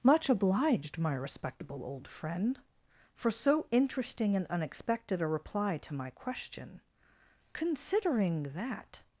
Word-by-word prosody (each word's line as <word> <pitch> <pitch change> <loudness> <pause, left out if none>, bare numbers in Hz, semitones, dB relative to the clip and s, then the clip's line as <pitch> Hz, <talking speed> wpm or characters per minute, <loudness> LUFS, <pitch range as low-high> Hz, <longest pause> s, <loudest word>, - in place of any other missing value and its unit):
"Much 290 +4 +7
obliged, 200 - +4
my 160 -2 +1
respectable 135 0 -6
old 135 0 -8
friend, 180 +11 -2 0.5
for 235 - +1
so 280 +8 +3
interesting 245 -4 +2
and 185 -2 0
unexpected 180 +4 -2
a 160 - +2
reply 175 +4 -1
to 150 - -9
my 130 -2 -4
question. 255 - -8 0.7
Considering 300 - +1
that 235 +8 -6
205 Hz, 115 wpm, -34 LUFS, 155-260 Hz, 0.7 s, Much